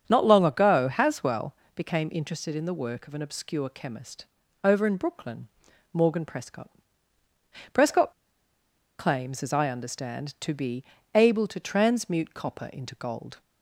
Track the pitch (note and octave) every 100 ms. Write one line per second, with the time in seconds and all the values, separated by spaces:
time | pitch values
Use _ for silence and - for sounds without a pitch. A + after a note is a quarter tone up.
0 | _ A3+ A3+ G#3 E3+ - G3+ D#3 C3 C3
1 | B3 G3 C3+ A2+ C#3+ _ _ - - E3
2 | D#3 E3 C#3+ E3 - D3+ E3 F3 A#2+ A#2+
3 | - D3 D3 - - D3+ C3+ - C3+ G#2+
4 | - - - _ _ _ G3 G3+ G#3+ F#3+
5 | E4+ - - A2+ B2 _ _ _ _ E3+
6 | E3 E3 D#3 D3 - - B2+ _ _ _
7 | _ _ _ _ _ - - - C#4+ -
8 | - _ _ _ _ _ _ _ _ -
9 | F3 C3+ B2+ C3+ C3+ D3 C#3+ B2 A#2+ -
10 | B2+ A#2+ C#3+ - - C#3+ C3 B2 - _
11 | _ G#3+ A#3 A3 G#3 F#3 - G3 A3 A#3+
12 | - E3+ - - C#3+ - - - B2+ -
13 | B2 A2+ B2 - _ _